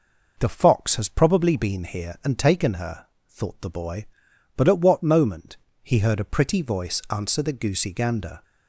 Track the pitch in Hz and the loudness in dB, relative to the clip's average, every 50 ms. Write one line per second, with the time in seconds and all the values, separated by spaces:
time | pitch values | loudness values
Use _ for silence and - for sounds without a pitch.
0 | _ _ _ _ _ _ _ - 123 110 - - - 170 143 - _ - - - | _ _ _ _ _ _ _ -2 -2 -2 0 4 4 4 4 6 _ 2 2 2
1 | 110 - _ - 160 160 185 180 165 175 165 107 113 101 98 92 87 - - 90 | 0 -2 _ 4 4 4 4 2 2 0 0 0 -2 -4 -4 -6 -8 -8 -10 -10
2 | 85 82 87 - - 139 127 - - 139 180 175 - 131 98 87 90 82 82 - | -10 -10 -12 -6 -4 -4 -2 2 2 2 2 4 0 -2 -2 -4 -8 -10 -10 -14
3 | - _ _ _ _ _ _ - 113 92 - _ - 92 - 90 85 85 85 104 | -18 _ _ _ _ _ _ -8 -8 -8 -8 _ -12 -10 -8 -8 -8 -6 -8 -10
4 | 104 - _ _ _ _ _ _ _ _ _ - 131 160 202 175 170 185 165 - | -12 -14 _ _ _ _ _ _ _ _ _ 0 2 2 2 4 4 2 2 2
5 | - 151 156 165 147 110 87 78 _ - - - _ _ _ _ _ - 127 113 | 0 2 2 2 2 0 -2 -8 _ -20 -20 -20 _ _ _ _ _ -2 0 2
6 | 98 113 110 101 104 _ - - 143 - - 190 151 120 104 92 90 90 - - | 2 0 0 -2 -4 _ -2 -2 0 0 0 -4 -4 -4 -6 -6 -4 -2 -4 -4
7 | - - 107 104 104 - - - 143 156 139 117 - 104 95 - - 104 82 - | -4 -4 -8 -4 0 0 0 0 -2 -6 -6 -4 -4 -2 0 0 -2 -2 -2 -4
8 | 120 120 120 110 90 78 73 - _ _ _ _ _ | -2 -2 -2 -4 -6 -8 -12 -16 _ _ _ _ _